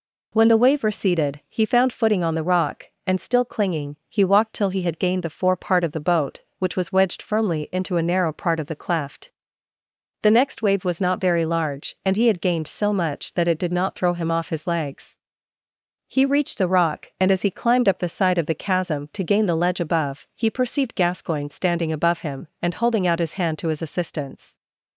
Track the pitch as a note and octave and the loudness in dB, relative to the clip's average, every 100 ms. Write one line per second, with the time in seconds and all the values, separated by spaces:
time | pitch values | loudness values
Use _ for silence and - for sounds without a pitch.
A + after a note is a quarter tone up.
0 | _ _ _ G#3+ A3+ A3 B3 C#4+ G#3+ - | _ _ _ 2 4 6 4 4 0 0
1 | F#3+ E3+ C#3+ C#3+ _ - G#3+ A#3+ C4 - | 0 2 0 -4 _ -2 2 2 2 2
2 | A3+ G3+ E3 D#3+ D#3+ F3+ D3+ - - _ | 2 2 0 0 0 2 0 -4 -20 _
3 | - F#3+ - B3 B3 - G3 D#3+ C#3+ D3 | -2 -2 2 0 0 -2 -2 -2 -6 -10
4 | _ - F#3 G3 A3+ - G3 F#3+ F3 D3+ | _ 0 4 4 2 -2 0 0 -2 0
5 | F#3 F#3 E3 - F#3 F#3 - F#3 D#3+ D#3 | 0 0 -4 -2 0 0 0 0 0 -2
6 | D#3 E3+ C#3+ - _ _ F3+ - F3+ F#3 | 0 0 0 -8 _ _ -2 -2 0 2
7 | F#3+ - - G#3+ G#3+ D#3+ - F#3 F#3 F3 | 0 -2 -4 -2 0 -2 -2 -4 -2 0
8 | E3+ F#3 E3+ - F3 D#3+ D3+ D#3+ - E3+ | 0 0 0 -2 -2 -2 -4 -8 -2 -2
9 | C#3 - - _ _ _ _ _ _ _ | -2 -10 -20 _ _ _ _ _ _ _
10 | _ _ G#3+ A3 C#4 - G#3 G3 F3+ E3+ | _ _ 2 4 2 0 0 0 -2 -2
11 | F3+ E3+ F3+ E3+ D#3+ E3 D#3 C#3 - - | -2 0 0 0 0 -2 -2 -6 -10 -6
12 | F#3+ G3 A#3+ F3+ F#3 E3+ D#3 - G#3 G3+ | -2 2 2 2 0 -2 -4 -2 0 0
13 | E3 - - - E3+ D#3+ F3 F3 F#3+ - | -2 -4 -6 -2 0 0 0 0 -2 -2
14 | F3+ E3+ E3 E3 E3 D#3 - E3+ D3 - | -2 0 -2 -2 -2 -6 -2 -2 -4 -8
15 | - - _ _ _ _ _ _ _ _ | -12 -14 _ _ _ _ _ _ _ _
16 | _ - C4+ C#4+ C#4+ - F3+ F#3 E3+ - | _ 0 2 2 -2 -2 2 2 2 -2
17 | - _ F#3+ F#3+ G3 - A#3 B3+ G#3+ - | -14 _ 0 2 0 0 0 2 2 0
18 | F3 - F#3 F3 D3+ D#3+ - F#3 F3+ D3 | -4 0 2 2 0 -4 0 -2 0 -4
19 | D3 - F3 G3+ G#3 E3 F3 F3+ D#3+ E3 | -4 -6 0 2 2 2 0 0 0 0
20 | C#3+ C#3 - _ A3 - B3 - C4 - | 0 -6 -14 _ -2 0 -2 0 -2 0
21 | F3 F3+ - D3+ D3 - F3 E3+ D#3+ D#3 | 0 0 -4 -4 -4 -2 -2 0 -2 0
22 | E3+ E3+ D#3 C3+ - _ F3 - A#3+ A3+ | 0 0 -4 -6 -12 _ -4 0 0 2
23 | F3+ E3+ E3 - E3+ D#3 E3 D#3 D#3 - | 0 0 -2 0 -2 0 -2 -2 -2 -2
24 | E3+ - C3+ - - - _ _ _ | -2 -4 -6 -8 -12 -14 _ _ _